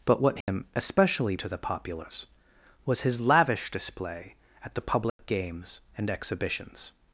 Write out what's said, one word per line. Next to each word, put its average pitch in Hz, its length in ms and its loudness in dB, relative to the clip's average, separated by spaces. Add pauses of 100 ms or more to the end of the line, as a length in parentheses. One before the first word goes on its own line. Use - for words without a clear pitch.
But 120 160 4
what 135 180 2
him - 300 -4 (100)
especially 127 600 2
to 90 120 -6
the 90 100 -6
populace - 680 -8 (600)
was 131 160 0
his 120 180 0
lavish 135 500 6
display 87 680 -8 (280)
at - 100 -14
the - 80 -2
public - 440 -2
games 90 540 -4 (160)
and 104 140 -2
exhibitions. - 840 -4 (220)